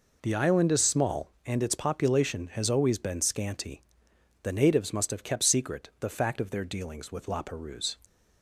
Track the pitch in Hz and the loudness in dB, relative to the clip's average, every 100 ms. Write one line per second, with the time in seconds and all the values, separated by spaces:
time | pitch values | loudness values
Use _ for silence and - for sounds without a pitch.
0 | _ _ 110 107 151 180 170 151 - 143 | _ _ -2 2 4 4 4 4 4 4
1 | 127 73 73 _ - 120 120 - 147 147 | 2 0 -8 _ -2 0 0 0 -2 2
2 | 135 135 139 95 87 - 107 127 139 107 | 4 4 2 -2 -6 -2 2 4 4 2
3 | 95 87 - - 101 98 85 69 _ _ | -2 -2 -2 -2 -4 -6 -10 -12 _ _
4 | _ _ _ _ 101 95 147 151 101 107 | _ _ _ _ -6 4 4 4 0 -4
5 | - 101 - 131 - 127 127 71 - _ | -2 -4 -4 0 2 2 0 -10 -12 _
6 | 107 - 117 - 98 101 87 98 87 76 | -8 -2 -2 -2 -4 -4 -4 -6 -8 -10
7 | - 90 - 87 - 80 78 64 - - | -10 -10 -6 -6 -6 -10 -10 -6 -8 -8
8 | _ _ _ _ | _ _ _ _